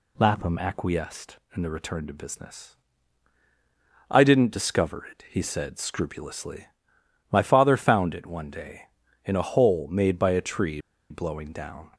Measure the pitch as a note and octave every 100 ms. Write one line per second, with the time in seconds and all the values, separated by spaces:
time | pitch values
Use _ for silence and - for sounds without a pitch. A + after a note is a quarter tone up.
0 | _ - G#2+ G#2 F2+ E2+ F#2 - F#2 E2+
1 | D#2 - - - _ - E2+ D#2 - E2+
2 | D2 C#2+ - - - - - _ _ _
3 | _ _ _ _ _ _ _ _ _ _
4 | _ C3+ C#3 C3+ A#2+ G#2 - - E2+ -
5 | - - - G2 - E2+ C#2+ - - -
6 | D2+ - D2+ - - D2+ - _ _ _
7 | _ _ _ G2+ - C3+ C#3 C3 - A2
8 | F2+ E2+ - E2 D2+ E2 D2 - - _
9 | _ _ - F#2+ - - A#2+ E2+ D2 F#2+
10 | F#2+ F2+ F#2+ F#2 - - F2+ D2+ - _
11 | _ D2+ E2+ D2+ D2+ D#2+ D2+ C#2+ -